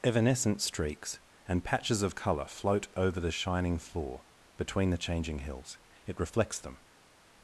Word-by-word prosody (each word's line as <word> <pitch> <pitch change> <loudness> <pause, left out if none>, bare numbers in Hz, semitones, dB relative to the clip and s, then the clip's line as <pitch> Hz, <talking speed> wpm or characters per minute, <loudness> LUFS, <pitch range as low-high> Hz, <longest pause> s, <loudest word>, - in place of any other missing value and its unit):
Evanescent 120 -3 +5
streaks 75 0 -1 0.3
and 90 -1 +1
patches 110 +3 +2
of 100 -3 +1
color - - 0
float 100 0 +1
over 95 -1 +2
the 85 -1 0
shining 90 +1 +1
floor 75 -5 -7 0.3
between 95 -1 +1
the 90 - +2
changing 85 -3 -2
hills. 70 -2 -10 0.3
It - - -7
reflects - - +1
them. - - -12
90 Hz, 145 wpm, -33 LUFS, 80-100 Hz, 0.3 s, Evanescent